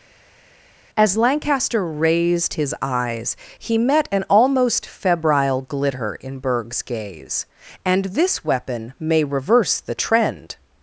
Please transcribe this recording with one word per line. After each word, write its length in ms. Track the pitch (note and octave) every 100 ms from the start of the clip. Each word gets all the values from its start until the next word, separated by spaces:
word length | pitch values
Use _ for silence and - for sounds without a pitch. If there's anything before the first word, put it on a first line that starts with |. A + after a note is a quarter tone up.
| _ _ _ _ _ _ _ _ _
As 220 | - G#3+ G3
Lancaster 720 | A#3 D4 D4 C4+ - A3+ F3
raised 680 | D3+ D#3+ E3+ E3+ F3 E3+
his 220 | - C#3+ -
eyes, 540 | C3+ B2 B2 A#2 A2+ - - -
he 180 | - A3+
met 320 | A#3+ D4+ -
an 140 | G3+ -
almost 580 | G#3 C4 C4 B3 - -
febrile 760 | - F#3 E3+ D#3 D3 C#3 C3
glitter 540 | C3 C#3 C#3 C3 A2
in 240 | E2+ C3 C3+
Berg's 420 | C3 B2 A2+ -
gaze. 640 | - A#2 G#2 E2 C2+ F#3 - _ - -
"And 200 | F#3 F#3+
this 380 | F#3+ G3+ F4+ -
weapon 520 | D#3 B2+ - A#2+ A2+ -
may 240 | D#3+ D#3+
reverse 580 | D3 C#3 C#3 A#3+ F#3 -
the 120 | -
trend. 640 | A#2 - A3+ F3+ E2+ D#2+ - _ _